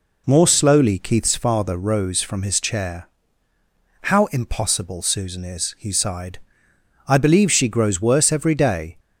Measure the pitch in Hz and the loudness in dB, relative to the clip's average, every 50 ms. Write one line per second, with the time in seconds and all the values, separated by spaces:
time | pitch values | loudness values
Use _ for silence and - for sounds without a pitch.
0 | _ _ _ _ _ 127 131 156 175 170 - - 151 143 143 151 139 110 98 92 | _ _ _ _ _ 4 6 6 6 6 4 4 4 6 6 6 4 4 0 -2
1 | - - 120 110 - - - - - 120 113 107 104 98 90 90 92 107 110 104 | -2 0 0 0 0 -2 -6 -2 -2 -2 0 0 -2 -4 -6 -4 -2 -2 -2 -2
2 | 95 92 90 - - - 107 98 95 101 87 - - - - 107 95 90 87 87 | -2 -2 -4 -6 -6 -6 -6 -6 -4 -4 -4 -4 -4 -4 -6 -6 -6 -6 -8 -12
3 | - _ _ _ _ _ _ _ _ _ _ _ _ _ _ _ _ _ _ _ | -16 _ _ _ _ _ _ _ _ _ _ _ _ _ _ _ _ _ _ _
4 | - - 185 202 214 202 - 127 117 _ - - 110 - - - 92 90 95 85 | -4 0 2 2 2 2 -2 -6 -4 _ -4 -4 -2 -2 -2 -4 -4 -8 -10 -8
5 | - - - 104 95 92 87 90 90 90 90 82 - - - _ - 104 92 - | -6 -4 -4 -4 -6 -8 -10 -10 -10 -10 -8 -8 -8 -8 -10 _ -10 -6 -4 -4
6 | - 104 90 90 90 92 92 - - _ _ _ _ _ _ _ _ _ _ _ | -4 -4 -6 -8 -10 -12 -14 -16 -20 _ _ _ _ _ _ _ _ _ _ _
7 | _ - 135 143 127 151 165 202 208 165 - - 135 113 107 117 110 104 98 90 | _ 2 2 4 4 4 4 4 4 4 2 0 0 0 0 0 0 0 0 0
8 | 107 117 127 151 147 - 156 - - 160 160 139 147 123 95 82 80 87 - - | 2 2 2 2 2 0 0 0 0 -2 2 2 2 0 0 -2 -8 -12 -14 -20
9 | _ _ _ _ | _ _ _ _